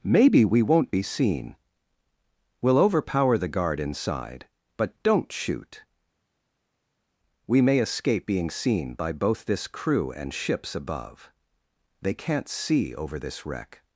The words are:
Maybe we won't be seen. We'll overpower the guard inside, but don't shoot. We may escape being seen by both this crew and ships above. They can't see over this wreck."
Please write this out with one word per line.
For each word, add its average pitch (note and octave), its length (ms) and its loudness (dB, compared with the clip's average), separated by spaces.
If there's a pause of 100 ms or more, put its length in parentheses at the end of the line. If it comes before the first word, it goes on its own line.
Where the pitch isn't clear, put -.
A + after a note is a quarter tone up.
Maybe F#3+ 400 6
we A2 200 4
won't D3+ 300 2
be G2 120 0
seen. D2 540 -2 (1040)
We'll B2+ 180 4
overpower C#3+ 580 2
the F2 120 -2
guard D#2+ 320 -2
inside, C2+ 640 -6 (320)
but G#2+ 140 0 (120)
don't G#3+ 300 2
shoot. - 500 -8 (1700)
We B2+ 120 4
may C3 200 4
escape - 480 -2
being F2+ 240 0
seen D#2+ 440 -2
by E2 200 -4
both G2+ 320 -2
this - 220 -4
crew F#2+ 440 -2
and C#2 220 -8
ships - 420 -6
above. C2+ 540 -10 (720)
They G2 120 -2
can't - 360 -4
see G#2+ 440 -2
over D2+ 260 -8
this - 260 -10
wreck." B1+ 380 -10 (120)